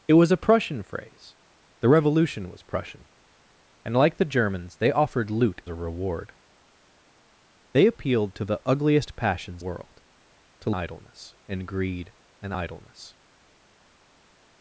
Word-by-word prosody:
It 155 - +6
was 170 +2 +8
a 185 - +6
Prussian 195 - +3
phrase. - - -14 0.4
The 115 - +3
revolution 150 - +4
was - - -19
Prussian. - - -8 0.8
And 115 - -4
like 150 +5 +5
the 195 - +3
Germans, 95 - -2
they - - +3
offered 130 -7 0
loot 110 -4 0
a 85 - -9
reward. 85 +1 -6 1.4
They - - +7
appealed 120 - +1
to 105 - -5
the 105 +1 -3
ugliest 145 +3 +2
passions 90 -1 -3
world, 90 -2 -11 0.6
to - - -3
idleness - - -9
and 95 -1 -7
greed 95 -3 -5 0.3
and 100 -1 -8
idleness. 90 -3 -10
105 Hz, 125 wpm, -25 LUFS, 90-150 Hz, 1.4 s, was